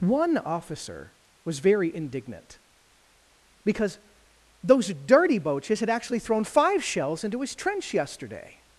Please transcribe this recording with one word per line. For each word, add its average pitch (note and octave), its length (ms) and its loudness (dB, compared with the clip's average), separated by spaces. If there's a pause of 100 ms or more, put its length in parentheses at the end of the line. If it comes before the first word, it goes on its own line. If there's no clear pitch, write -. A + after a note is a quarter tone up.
One C#4+ 380 2
officer D3 720 -8 (320)
was D#3 140 -6
very F#3 340 4
indignant C3 640 -10 (1040)
because G#3 360 -2 (640)
those G#3 300 4
"dirty B3 440 4
Boches" D3 420 -2
had A3 120 0
actually A#3 260 -2
thrown A3 260 0
five D#4+ 400 2
shells D#3+ 440 -4
into A3 160 -4
his C#4 120 -6
trench G4 400 -6
yesterday! C3+ 720 -6 (140)